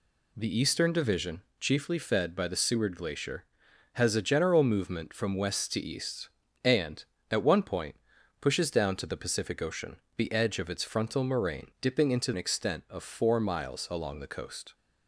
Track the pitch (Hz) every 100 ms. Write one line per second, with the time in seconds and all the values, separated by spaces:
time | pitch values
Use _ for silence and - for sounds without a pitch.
0 | _ _ _ - 104 101 135 - 170 165
1 | 127 90 90 95 _ _ - 131 - 170
2 | - 104 85 90 90 90 - 120 107 87
3 | 85 73 - 65 _ _ _ _ _ -
4 | 120 107 92 143 180 170 135 101 90 87
5 | 78 - 101 95 101 - - 101 - -
6 | - - - _ _ _ 123 117 78 76
7 | - _ _ 110 131 202 - 92 76 -
8 | _ _ _ _ 143 139 160 117 101 95
9 | 82 87 - - - 85 80 - - -
10 | _ - 113 110 113 104 87 87 - 113
11 | 110 139 131 131 90 71 - _ 127 139
12 | 147 123 - 95 - - 104 78 _ 92
13 | - - 113 117 104 85 67 62 - 87
14 | 76 73 69 - - - - _ _ _